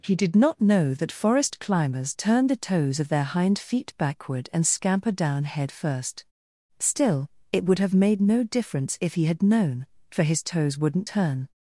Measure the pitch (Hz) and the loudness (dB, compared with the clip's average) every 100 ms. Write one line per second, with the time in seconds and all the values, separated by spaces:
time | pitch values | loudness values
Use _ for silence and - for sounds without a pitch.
0 | - 185 190 208 294 - 202 202 143 131 | 0 0 4 4 4 4 2 4 2 -2
1 | 160 - 214 262 285 - - 185 143 127 | -6 -2 2 2 0 -6 -2 0 0 -2
2 | 135 - 202 240 262 262 - 180 139 139 | -6 -4 0 2 2 0 0 0 0 -2
3 | 147 151 139 175 185 202 - 247 - - | 0 0 0 0 2 0 -2 -4 -4 -4
4 | 147 139 - 127 - 165 165 - 190 190 | -4 -4 -6 -6 -4 -2 0 0 0 0
5 | 226 185 156 143 147 151 139 - 160 131 | -2 -2 -2 -2 -4 -4 -6 -4 -4 -4
6 | 127 - - _ _ _ _ _ - - | -8 -12 -20 _ _ _ _ _ -4 0
7 | 269 139 139 - - 190 180 185 196 185 | 0 0 -4 -12 -4 -2 2 2 4 4
8 | 202 202 202 233 233 247 220 147 135 - | 4 4 2 2 0 -4 -2 -4 -4 -4
9 | 175 175 160 170 196 226 170 123 135 - | -4 0 0 2 2 4 2 -2 -10 -18
10 | - - 156 160 - 170 147 143 151 170 | -8 0 0 0 -2 0 0 0 0 0
11 | 202 208 170 131 131 _ | -2 -2 0 -2 -8 _